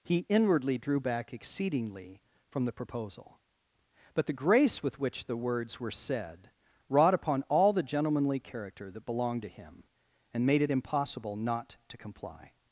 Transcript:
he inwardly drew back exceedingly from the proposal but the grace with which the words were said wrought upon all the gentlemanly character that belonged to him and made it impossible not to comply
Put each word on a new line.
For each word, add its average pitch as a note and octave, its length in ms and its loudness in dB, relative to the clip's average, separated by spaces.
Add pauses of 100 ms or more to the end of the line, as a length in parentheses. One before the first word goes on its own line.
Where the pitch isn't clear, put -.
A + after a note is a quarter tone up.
he F3 260 0
inwardly E3+ 480 4
drew C#3+ 220 0
back A#2+ 340 -2
exceedingly A2 880 -6 (280)
from B2+ 160 -2
the B2 80 -2
proposal - 680 -10 (720)
but D#3 120 0
the D3+ 80 -2
grace G3 500 4
with - 180 -2
which C3 260 -4
the A#2 120 -4
words A#2+ 420 -2
were A2+ 120 -4
said F#2+ 580 -6 (380)
wrought D3+ 260 6
upon C#3 300 0
all F#3+ 300 4
the F3+ 100 2
gentlemanly D3 560 0
character G2+ 500 -10
that G#2+ 160 -14
belonged A#2+ 380 -2
to G2 60 -10
him E2+ 340 -18 (500)
and A#2+ 120 0
made C#3+ 160 4
it C#3+ 100 2
impossible B2+ 680 -2
not A#2 400 -4 (120)
to - 100 -18
comply E2 540 -14 (200)